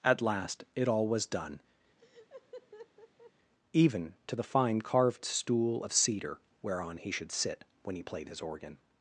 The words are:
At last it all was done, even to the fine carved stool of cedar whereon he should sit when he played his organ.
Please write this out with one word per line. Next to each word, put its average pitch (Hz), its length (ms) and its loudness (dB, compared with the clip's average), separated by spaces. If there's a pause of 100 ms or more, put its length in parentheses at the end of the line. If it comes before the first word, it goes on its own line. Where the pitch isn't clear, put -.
At 127 180 4
last 107 420 -2 (120)
it 127 120 2
all 110 200 2
was 110 200 0
done, 76 340 -6 (2000)
even 110 440 2 (120)
to - 80 -6
the 113 100 6
fine 117 380 4
carved 127 420 4
stool 117 640 0
of 107 80 -8
cedar 95 480 0 (220)
whereon 90 360 -4
he 95 140 -8
should 82 200 -8
sit - 340 -4 (160)
when 95 140 -6
he 87 80 -8
played 78 240 -10
his - 140 -12
organ. 78 360 -10 (240)